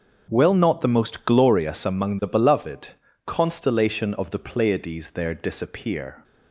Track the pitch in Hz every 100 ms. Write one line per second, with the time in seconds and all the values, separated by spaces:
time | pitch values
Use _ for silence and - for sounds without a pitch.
0 | _ _ - 113 160 190 170 160 127 120
1 | 110 - - 120 131 98 78 78 98 95
2 | 101 101 95 110 123 139 78 69 - _
3 | _ _ - - 170 - 135 113 110 -
4 | 104 101 98 101 - 117 110 92 82 82
5 | - - 82 85 92 - - - 117 82
6 | 67 - _ _ _